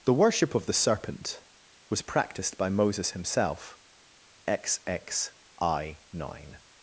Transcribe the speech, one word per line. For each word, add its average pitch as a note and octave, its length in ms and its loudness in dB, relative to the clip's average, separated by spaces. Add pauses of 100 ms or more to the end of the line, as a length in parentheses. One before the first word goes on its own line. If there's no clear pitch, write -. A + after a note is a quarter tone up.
The B2+ 120 6
worship G#3+ 400 4
of G2+ 100 2
the G#2+ 80 0
serpent - 680 0 (480)
was G#2+ 100 0
practiced - 560 -2
by F#2+ 120 0
Moses G2+ 420 2
himself. F2+ 680 -2 (680)
(X - 400 -2
X - 460 -6 (260)
I, D#2 400 0 (120)
nine). D2 500 -10 (220)